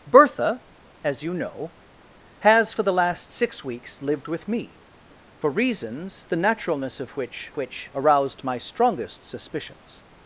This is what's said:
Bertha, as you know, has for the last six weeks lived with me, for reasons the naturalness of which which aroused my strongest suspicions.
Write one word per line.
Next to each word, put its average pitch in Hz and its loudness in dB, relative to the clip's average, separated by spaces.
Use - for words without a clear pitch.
Bertha, 247 6
as 143 -2
you 165 -4
know, 143 -8
has 220 6
for 220 -2
the 190 2
last 175 0
six - -2
weeks 123 -6
lived 143 -2
with 160 -6
me, 208 -6
for 151 0
reasons 180 -2
the 175 0
naturalness 160 -2
of 127 -8
which - -8
which - -8
aroused 139 4
my 127 -2
strongest - -2
suspicions. - -8